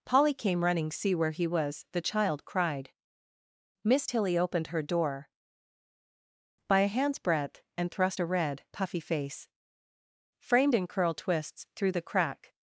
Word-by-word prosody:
Polly 285 +4 +5
came 190 -10 0
running 170 -3 +1
see 195 +4 0
where 160 -2 +1
he 170 +2 -1
was, 155 -3 -2
the 175 - -1
child 195 -5 0
cried, 150 -8 -1 0.9
Miss 260 +6 +3
Tilly 200 -7 +1
opened 175 -2 0
her 165 -2 -1
door 150 -3 -1 1.4
by 195 0 +5
a 200 - +5
hand's 275 +7 0
breadth, 155 -5 -1 0.2
and 175 0 -1
thrust 185 +1 0
a 175 - +1
red, 165 -6 -1
puffy 185 -3 -3
face, 150 -3 -4 0.9
framed 255 +1 +4
in 185 -6 +2
curl 170 -3 +1
twists, 160 -1 -3
through 195 -3 +1
the 175 -2 -2
crack. - - -1
175 Hz, 150 wpm, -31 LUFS, 160-195 Hz, 1.4 s, Polly